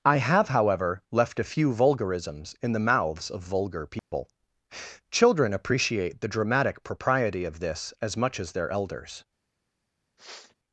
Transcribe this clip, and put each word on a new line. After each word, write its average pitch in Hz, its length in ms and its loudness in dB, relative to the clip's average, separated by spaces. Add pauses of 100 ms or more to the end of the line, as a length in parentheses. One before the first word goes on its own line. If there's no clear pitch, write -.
I 143 140 6
have, 156 320 4
however, 98 640 2
left 117 280 2
a 113 40 -2
few 151 300 0
vulgarisms 92 880 0
in 120 100 -2
the 113 80 0
mouths 107 500 0
of 92 140 -8
vulgar 90 420 -4
people. - 440 -8 (840)
Children 160 420 4
appreciate 98 680 0
the 113 60 -4
dramatic 110 560 0
propriety 110 640 0
of 82 140 -8
this 82 420 -6
as 110 160 -4
much - 220 -2
as 90 140 -8
their 87 180 -2
elders. 95 540 -8 (1500)